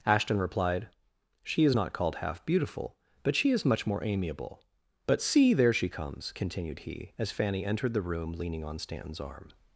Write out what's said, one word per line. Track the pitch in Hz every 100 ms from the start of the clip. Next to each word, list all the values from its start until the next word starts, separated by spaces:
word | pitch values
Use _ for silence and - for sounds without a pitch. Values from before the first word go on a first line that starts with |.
Ashton | - 107 - 104
replied, | 92 - 90 90 113 _ _ _ _ _
"She | - -
is | 151
not | 120 90
called | - 85 -
half | 82 85
beautiful, | - 175 - - - _ _ _
but | 135
she | - 277
is | 247
much | 143 113 110
more | 101
amiable; | 107 98 87 71 58 - _ _ _ _ -
but | 175
see | - 294 262
there | 170 120
she | 113 90
comes," | - 76 - -
continued | - 95 - 80 -
he, | - - - -
as | 110
Fanny | - 104 95
entered | 98 110 127
the | 113
room | 87 82 82
leaning | 85 87 80
on | 76 80
Stanton's | - 76 - 78
arm. | 71 - 73 - _